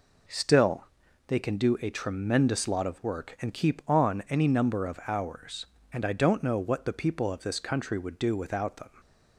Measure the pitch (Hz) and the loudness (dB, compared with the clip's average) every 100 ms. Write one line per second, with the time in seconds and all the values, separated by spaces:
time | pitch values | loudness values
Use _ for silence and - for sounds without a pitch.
0 | _ _ _ - - 143 104 82 - _ | _ _ _ -8 6 6 6 2 -10 _
1 | _ _ - 127 - 104 120 120 110 - | _ _ -4 -4 -2 0 2 2 -2 -6
2 | - 95 101 123 131 107 - 95 92 82 | -6 -4 2 4 4 2 0 0 -2 -4
3 | 113 85 - - 120 - 160 - - 151 | -6 -6 -10 -8 -8 0 0 0 0 2
4 | 120 98 - 139 151 127 123 107 92 - | 2 0 -2 0 2 4 2 0 -4 -6
5 | - 104 87 80 - - - _ _ 127 | -4 -2 -4 -8 -14 -14 -14 _ _ -4
6 | 104 101 143 220 131 110 95 131 - - | -4 2 2 2 0 0 0 -2 -2 -2
7 | 160 160 110 92 104 - - 139 - 101 | -4 0 -4 -2 -6 -6 -4 -4 -2 -4
8 | 90 85 120 104 85 101 104 - - - | -4 -2 0 0 -2 -2 -4 -6 -20 -20
9 | _ _ _ | _ _ _